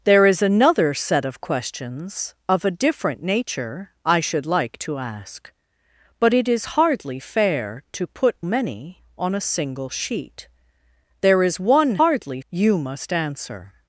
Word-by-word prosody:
There 200 Hz, -1 st, +8 dB
is 195 Hz, -1 st, +5 dB
another 205 Hz, -, +5 dB
set 140 Hz, +1 st, 0 dB
of 135 Hz, -2 st, -7 dB
questions 130 Hz, +8 st, -6 dB, 0.2 s
of 185 Hz, 0 st, +2 dB
a 195 Hz, -, +3 dB
different 280 Hz, -, -1 dB
nature 190 Hz, -, -4 dB
I 170 Hz, +1 st, +4 dB
should 155 Hz, -2 st, -2 dB
like 165 Hz, -8 st, -1 dB
to 155 Hz, -2 st, -5 dB
ask, 110 Hz, -7 st, -10 dB, 0.7 s
but 230 Hz, 0 st, +5 dB
it 250 Hz, 0 st, +3 dB
is 235 Hz, +2 st, -1 dB
hardly 275 Hz, -, +2 dB
fair 135 Hz, -, -1 dB
to 180 Hz, -, -4 dB
put 240 Hz, -4 st, -1 dB
many 185 Hz, -, -4 dB, 0.2 s
on 180 Hz, +1 st, -2 dB
a 200 Hz, -, -2 dB
single 135 Hz, -8 st, -3 dB
sheet. -, -, -6 dB, 0.7 s
There 190 Hz, -1 st, +5 dB
is 180 Hz, -3 st, +1 dB
one, 255 Hz, +5 st, +4 dB
hardly, 265 Hz, -, +2 dB
you 200 Hz, +2 st, +2 dB
must 140 Hz, +4 st, -7 dB
answer. 140 Hz, -, -5 dB
180 Hz, 145 wpm, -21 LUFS, 135-210 Hz, 0.7 s, There